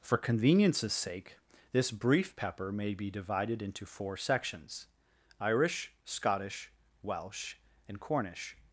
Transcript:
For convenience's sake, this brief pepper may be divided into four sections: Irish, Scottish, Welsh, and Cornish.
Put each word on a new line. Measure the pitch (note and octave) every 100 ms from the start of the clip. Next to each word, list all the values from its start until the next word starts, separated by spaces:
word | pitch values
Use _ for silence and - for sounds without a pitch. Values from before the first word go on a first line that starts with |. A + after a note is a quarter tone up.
For | - -
convenience's | - A2+ B2 F#3 G3+ - G#2+
sake, | - F#2+ F2+ - - _ - _
this | B2+ B2
brief | G#2+ A#2+ D3+ F#3+
pepper | - G2+ - F#2+
may | G#2 G#2
be | G2 G2+
divided | G2+ G2 G2 G#2+ A2+
into | G2+ -
four | G2 - G2
sections: | F#2+ - B2+ - F2+ C#2+ - - _ _ _ _ _
Irish, | G#2 A2+ E3+ - - _
Scottish, | - - A2+ G2 G2 - - _ _ _
Welsh, | G2+ F2 F2+ - - - _ _ -
and | G2+
Cornish. | - D3 G2 F2 - - _